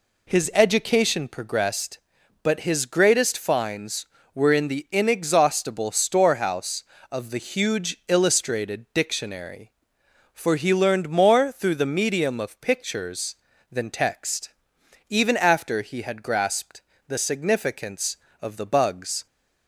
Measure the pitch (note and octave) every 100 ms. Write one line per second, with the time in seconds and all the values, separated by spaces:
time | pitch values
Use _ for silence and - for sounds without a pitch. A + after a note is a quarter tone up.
0 | _ _ _ F#3 E3+ G3 G#3+ G#3+ - A3+
1 | A3+ E3+ C3+ - G#2+ A#2 G2+ - - -
2 | _ _ _ _ D#3 D#3 F3+ D#3 C3 E3
3 | G3+ A#3 B3 - - C3+ A2 G#2 G#2+ -
4 | - _ _ C3+ C#3+ D3 D3 C3+ - G3
5 | A3 A3+ D#3 E3+ D3+ - - A2+ G#2+ -
6 | - F#3 F#3 B2+ G#2 F#2 - - _ -
7 | - C3 A#2+ A#2 - G3 G#3 A3 F3 -
8 | - F3+ F3+ - - A2+ G#2 G#2 A#2 -
9 | D#3 - A2 F#2 F2 F#2+ - _ _ _
10 | _ _ _ - E3+ D#3 F3 F#3 F#3+ F#3+
11 | D#3 E3+ G3 A#3 C#4 - F#3+ D3+ C#3 D#3+
12 | A3 G3 C#3+ A#2+ G#2+ - - B3+ - A2+
13 | F2+ F#2 - - _ _ _ B2 A2+ -
14 | B2+ - - - - _ _ _ _ _
15 | _ G#3 A#3 A#3+ F3 E3 - A2 G#2 B2
16 | A2+ A2 A#2 A2 G2 - - - _ _
17 | _ C3+ - C#3 E3 A3 C#3 - G#2+ G2
18 | - - _ _ A2+ G#2+ G#2 C#3 A2+ F2+
19 | F#2 - - _ _ _